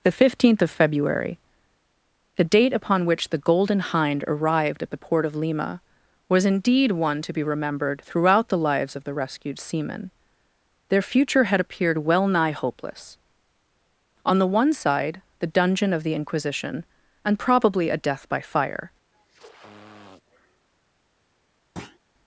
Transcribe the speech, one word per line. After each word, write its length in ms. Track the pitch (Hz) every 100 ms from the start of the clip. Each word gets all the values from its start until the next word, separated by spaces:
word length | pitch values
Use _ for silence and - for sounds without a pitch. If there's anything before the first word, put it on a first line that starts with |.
The 80 | 185
fifteenth 520 | - 262 - 240 220
of 80 | 170
February, 680 | - 156 147 147 - - 175 _ _ _ _ _ _ _ _ _
the 80 | -
date 300 | 165 208 247
upon 320 | 233 - 190
which 240 | 170 165 -
the 80 | 151
Golden 440 | - 170 196 202
Hind 420 | 170 170 151 143
arrived 560 | - 147 156 160 151 156
at 80 | 160
the 80 | 147
port 300 | - 165 151
of 80 |
Lima, 440 | 151 160 156 165 180 _ _ _ _ _
was 160 | 185
indeed 500 | 196 196 247 262 262
one 280 | 175 160 147
to 100 | 156
be 120 | 156
remembered 580 | 147 147 147 143 143 143
throughout 460 | - 175 180 202 226
the 80 | 180
lives 380 | 151 139 139
of 80 | 139
the 100 | 143
rescued 460 | 143 131 - 147 -
seamen. 500 | - 160 151 - 185 _ _ _ _ _ _ _ _
Their 140 | 196
future 400 | - 247 277 269
had 160 | 208 190
appeared 400 | 175 - 170 156
well 260 | 151 175
nigh 240 | 196 185 160
hopeless. 680 | 147 127 - - - - - _ _ _ _ _ _ _ _ _ _
On 140 | - 190
the 80 | 185
one 260 | 202 285
side, 480 | 311 151 143 143 180 _ _
the 80 |
dungeon 480 | 170 185 180 185 202
of 80 | 170
the 140 | 156
Inquisition 680 | 156 151 160 147 139 151 156 - _ _ _
and 140 | 208 208
probably 540 | - 254 220 190 165
a 60 | 143
death 300 | 143 135 -
by 140 | 135
fire. 500 | - 156 135 - - _ _ _ _ _ - - 104 104 104 107 101 95 _ _ _ _ _ _ _ _ _ _ _ _ _ _ _ - - _ _ _